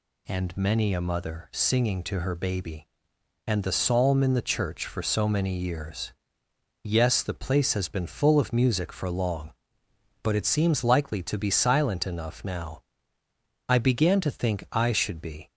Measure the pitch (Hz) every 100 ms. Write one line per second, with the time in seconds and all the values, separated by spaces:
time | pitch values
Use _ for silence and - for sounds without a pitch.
0 | _ _ - 95 92 98 98 113 107 92
1 | 87 87 87 82 - - - 127 117 92
2 | - 95 87 87 92 92 87 78 - _
3 | _ _ _ _ - 107 95 - - 120
4 | 135 135 131 127 - - 80 - - -
5 | - - 107 104 95 90 90 82 80 -
6 | - _ _ _ _ _ _ _ 104 107
7 | 123 - - 92 - 143 135 104 92 98
8 | 85 - 147 151 - 117 127 98 85 -
9 | 92 90 92 80 76 _ _ _ _ _
10 | _ _ 110 104 - - 170 147 120 131
11 | 143 101 - 104 104 - 123 139 139 92
12 | 95 85 80 - 101 90 78 - _ _
13 | _ _ _ _ _ _ - 127 123 123
14 | 160 196 151 - 117 104 - 113 120 113
15 | - 82 82 76 -